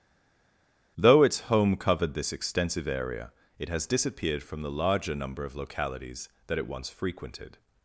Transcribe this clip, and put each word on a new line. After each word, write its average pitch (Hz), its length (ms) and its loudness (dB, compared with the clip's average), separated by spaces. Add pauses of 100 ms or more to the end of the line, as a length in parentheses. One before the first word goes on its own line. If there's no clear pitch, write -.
(960)
Though 131 260 10
its - 180 4 (100)
home 104 240 6
covered 85 380 2
this - 180 -6
extensive 85 560 -4
area, 64 440 -6 (280)
it 78 80 -6
has 82 180 -4
disappeared 82 580 -2
from 78 180 -10
the 73 100 -4
larger 87 420 0
number 69 300 -6
of 69 120 -10
localities 65 760 -8 (180)
that 80 100 -2
it 62 100 -4
once 65 220 -10
frequented. - 680 -10 (280)